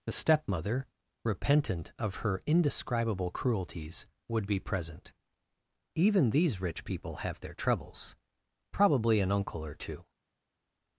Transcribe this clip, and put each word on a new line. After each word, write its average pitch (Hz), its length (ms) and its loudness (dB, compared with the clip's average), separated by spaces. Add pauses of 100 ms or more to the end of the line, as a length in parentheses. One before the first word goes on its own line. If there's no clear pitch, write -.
The 110 60 0
stepmother, 107 760 0 (380)
repentant 107 720 2
of 101 200 -4
her 95 280 -2
indescribable 117 840 0
cruelties, 87 760 -4 (220)
would 113 160 0
be 101 120 0
present, 80 540 -6 (840)
even 175 360 4
these 123 320 2
rich - 240 -4
people 82 320 -4
have - 240 -4
their 80 120 -10
troubles, - 600 -2 (560)
probably 117 480 4
an 95 120 2
uncle 95 320 0
or 76 120 -6
two. - 300 -8 (920)